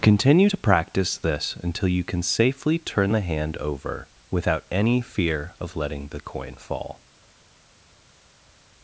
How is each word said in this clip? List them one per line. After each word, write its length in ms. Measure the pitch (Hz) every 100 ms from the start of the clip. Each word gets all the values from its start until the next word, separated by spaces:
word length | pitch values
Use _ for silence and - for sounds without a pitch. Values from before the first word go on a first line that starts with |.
Continue 480 | 113 104 135 165
to 140 | 202 190
practice 580 | 107 87 82 95 90 -
this 400 | 82 76 - -
until 260 | 90 - 92
you 160 | 90
can 180 | 87 87
safely 560 | - - 120 135 151 165
turn 360 | - - 98
the 80 | 110
hand 360 | 90 78 78 76
over 500 | 73 69 69 64 - - _
without 360 | 90 87 80 -
any 280 | 95 110 123
fear 540 | 120 - 85 78 76 -
of 160 | 90 80
letting 320 | 73 73 71
the 120 | 73
coin 360 | - 65 67 -
fall. 440 | - 65 - - _ _ _ _ _ _ _ _ _ _ _ _ _ _ _ _ _ _